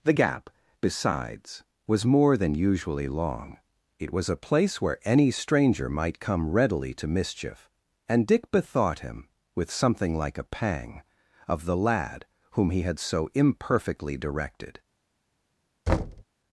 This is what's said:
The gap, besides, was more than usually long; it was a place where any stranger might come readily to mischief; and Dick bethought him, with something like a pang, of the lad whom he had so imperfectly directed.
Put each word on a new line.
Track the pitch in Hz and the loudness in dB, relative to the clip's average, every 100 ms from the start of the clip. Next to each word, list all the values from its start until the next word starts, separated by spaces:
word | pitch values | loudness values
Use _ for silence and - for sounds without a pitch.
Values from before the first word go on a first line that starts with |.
The | - | 2
gap, | 147 104 64 - _ _ _ | 4 2 0 -12 _ _ _
besides, | 92 - 110 73 58 55 - - _ _ - | -2 0 -2 -2 -6 -12 -16 -20 _ _ -2
was | 107 113 | 2 4
more | 143 143 127 | 6 6 4
than | 87 | 2
usually | 76 98 92 85 71 69 | 2 2 0 -2 -4 -4
long; | 73 82 58 - - _ _ _ _ | -2 -4 -4 -10 -18 _ _ _ _
it | 87 | -4
was | 92 90 | -2 -2
a | 82 | -4
place | - 151 196 - | 2 2 2 0
where | 87 69 | -4 -2
any | 101 131 139 | 2 4 4
stranger | - - 147 139 107 64 | 0 0 4 4 2 -2
might | 73 82 - | -2 -2 -2
come | - 92 78 | -2 0 2
readily | 98 127 85 65 | 2 2 0 -4
to | 65 78 | -6 -2
mischief; | 87 - - 58 - _ _ _ _ - | -2 -2 -6 -12 -12 _ _ _ _ 0
and | 120 107 | 2 4
Dick | 233 - | 2 2
bethought | 196 - 135 95 80 | -2 0 0 0 -2
him, | 62 57 - _ _ | -10 -14 -18 _ _
with | - 82 | -4 -4
something | - 127 110 92 80 | 0 0 2 0 0
like | 76 - | -2 -6
a | |
pang, | - - 110 76 57 55 _ _ _ _ - | -10 -4 -4 -4 -8 -16 _ _ _ _ -6
of | 80 82 | -4 -2
the | 90 | 0
lad | 110 113 69 - - _ _ | 0 0 -4 -10 -18 _ _
whom | - 92 | 0 2
he | 92 | 2
had | 87 80 | -2 -4
so | - 82 80 | -4 -2 -2
imperfectly | 135 143 - - 123 - 80 73 69 | 2 2 0 -2 -2 -2 -6 -8 -6
directed. | 73 73 71 _ - - _ _ _ _ _ _ _ _ _ _ - - - - - _ _ | -4 -4 -6 _ -18 -18 _ _ _ _ _ _ _ _ _ _ 0 0 0 -12 -20 _ _